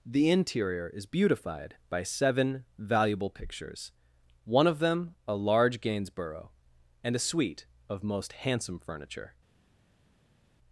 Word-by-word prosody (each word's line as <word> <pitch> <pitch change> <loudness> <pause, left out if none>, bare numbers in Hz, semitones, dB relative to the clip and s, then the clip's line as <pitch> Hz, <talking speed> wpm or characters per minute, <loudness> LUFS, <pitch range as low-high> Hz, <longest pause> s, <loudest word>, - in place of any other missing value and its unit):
The 140 +6 +4
interior 95 - +1
is 100 +4 -11
beautified 185 - 0
by 90 +7 -2
seven 135 +6 +1
valuable 105 -2 +2
pictures, 65 -8 -11 0.5
one 135 +7 +6
of 170 -3 +4
them 170 +1 +1
a 105 - -1
large 115 +4 +4
Gainsborough, 95 -7 -5 0.5
and - - 0
a - - 0
suite - - 0 0.2
of 100 0 -7
most 100 -2 -4
handsome 115 -10 -2
furniture. 75 -7 -11
110 Hz, 120 wpm, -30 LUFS, 95-135 Hz, 0.5 s, one